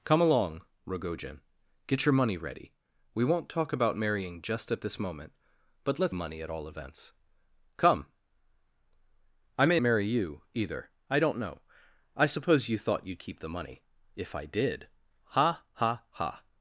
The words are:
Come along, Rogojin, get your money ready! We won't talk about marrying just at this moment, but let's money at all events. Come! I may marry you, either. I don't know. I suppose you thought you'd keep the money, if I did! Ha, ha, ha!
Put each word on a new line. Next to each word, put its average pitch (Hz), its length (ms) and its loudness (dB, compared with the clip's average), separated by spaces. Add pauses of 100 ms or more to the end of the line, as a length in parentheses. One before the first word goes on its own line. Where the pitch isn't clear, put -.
Come 160 180 4
along, 110 420 4 (240)
Rogojin, 85 520 -6 (460)
get 135 200 0
your 147 80 6
money 123 220 2
ready! 78 380 -10 (400)
We 113 100 2
won't 156 260 0
talk 156 220 -2
about 120 240 2
marrying 98 460 -2
just 113 300 -4
at 110 100 -2
this - 160 -4
moment, 82 340 -6 (520)
but 139 160 -2
let's 180 160 0
money 80 300 -6
at 80 60 -8
all 80 180 -6
events. 73 440 -12 (640)
Come! 120 280 4 (1500)
I 135 80 6
may 170 160 4
marry 113 240 2
you, 101 380 -2 (100)
either. 82 380 -6 (180)
I 139 100 0
don't 151 200 2
know. 95 200 -6 (560)
I 151 120 4
suppose 147 420 2
you 110 80 2
thought 101 300 -2
you'd 92 120 -8
keep - 200 -12
the 80 100 -8
money, 80 320 -8 (340)
if - 200 -8
I 73 100 -6
did! 110 440 -4 (400)
Ha, 160 340 0 (100)
ha, 117 380 0
ha! - 320 -6 (180)